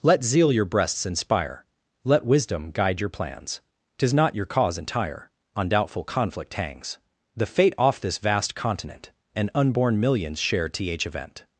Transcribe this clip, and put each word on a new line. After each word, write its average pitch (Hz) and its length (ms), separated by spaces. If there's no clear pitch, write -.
Let 147 200
zeal 143 280
your 110 140
breasts 92 400
inspire; 85 580
Let 135 220
wisdom 107 460
guide 95 280
your 101 100
plans; - 520
'Tis 127 160
not 151 200
your 104 120
cause 90 340
entire, 82 540
On 92 140
doubtful 101 360
conflict 90 480
hangs; 71 460
The 110 120
fate 185 320
off 127 240
this 92 160
vast 104 360
continent, - 580
And 104 200
unborn 127 440
millions 104 400
share 85 300
th' 85 380
event. 73 400